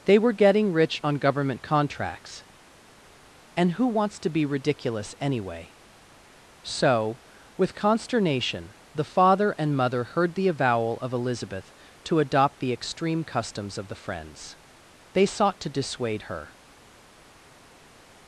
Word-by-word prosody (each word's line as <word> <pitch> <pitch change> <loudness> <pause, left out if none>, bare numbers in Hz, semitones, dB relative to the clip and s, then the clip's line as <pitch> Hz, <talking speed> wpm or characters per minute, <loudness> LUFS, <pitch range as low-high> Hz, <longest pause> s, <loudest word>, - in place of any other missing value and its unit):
They 200 +1 +9
were 240 +3 +4
getting 200 -1 +5
rich 160 0 +2
on 150 -1 +1
government 140 -3 0
contracts 150 -2 -3 1.1
and 175 +1 +3
who 245 +8 +1
wants 220 -4 0
to 190 - -3
be 160 -2 +1
ridiculous 135 -6 -3
anyway? 100 -12 -5 0.9
So, 110 +1 +1 0.4
with 190 -2 0
consternation, 195 - 0 0.2
the 155 - -1
father 190 +4 +5
and 150 -3 -2
mother 125 -2 0
heard 170 +7 -1
the 190 0 +1
avowal 120 -8 +2
of 130 -1 -7
Elizabeth 120 -6 -5 0.3
to 165 - +2
adopt 140 -1 +3
the 130 -2 -2
extreme 160 +6 -4
customs 110 -5 -6
of 100 -3 -9
the - - -10
Friends. 80 -7 -12 0.6
They 190 +1 +5
sought 200 0 +1
to - - -6
dissuade 125 -6 -4
her. - - -12
145 Hz, 130 wpm, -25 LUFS, 120-185 Hz, 1.1 s, They